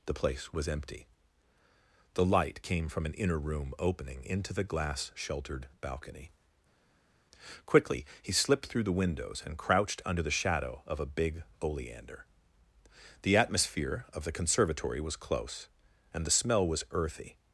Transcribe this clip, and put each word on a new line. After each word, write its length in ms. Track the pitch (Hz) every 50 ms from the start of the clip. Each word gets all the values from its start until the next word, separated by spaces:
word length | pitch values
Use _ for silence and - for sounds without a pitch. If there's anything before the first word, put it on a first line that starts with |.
| _
The 60 | - 76
place 380 | - - 71 67 67 - -
was 160 | - 80 71
empty. 400 | 76 76 73 71 - - - - _ _ _ _ _ _ _ _ _ _ _ _ _ _ _ _ _ _ _ _ _ _
The 100 | - 92
light 360 | 92 101 92 78 - - -
came 280 | - - 90 82 82 78
from 160 | - 85 78
an 80 | 78 -
inner 260 | - 110 90 82 78
room 340 | 73 76 76 76 71 67 67
opening 460 | - 85 90 92 - 71 67 67 65 -
into 300 | - 95 98 98 - 95
the 100 | 101 98
glass 480 | 98 - 80 78 76 69 - - - -
sheltered 540 | - - - 76 71 69 - 73 65 65 - - _
balcony. 500 | - 67 64 64 - - - - 71 - _ _ _ _ _ _ _ _ _ _ _ _ _ _ _ _ _ _ _ _ - - - - - - _
Quickly 400 | - - - - - 67 64 65 - - -
he 120 | - - 92
slipped 320 | - - - 139 139 -
through 180 | - - 120 107
the 180 | 101 87 92
windows 400 | 95 90 80 - 52 50 50 - -
and 120 | - 78
crouched 440 | - - - 92 95 104 - - - -
under 180 | - 90 85
the 80 | 78 -
shadow 520 | 80 - - 95 85 73 65 62 62 - -
of 140 | - 78 71
a 60 | 71
big 380 | 65 69 80 80 80 80 85 - - - _
oleander. 640 | - 78 76 69 62 58 58 57 - - - - - _ _ _ _ _ _ _ _ _ _ - _ - - - - - - -
The 160 | - 95 98
atmosphere 680 | 104 117 - 104 - - - - - 71 64 82 123 - - -
of 100 | 76 73
the 80 | 82
conservatory 680 | - - 87 82 - - 107 80 78 - - 64 60 69
was 160 | 78 80 -
close 540 | - - - 71 62 53 - - - - - _ _ _ _ _ _ _ _ -
and 120 | 82 82
the 60 | -
smell 360 | - - - 120 120 104 92
was 160 | 82 80 78 - -
earthy. 460 | - 92 80 78 - - 87 - - _ _ _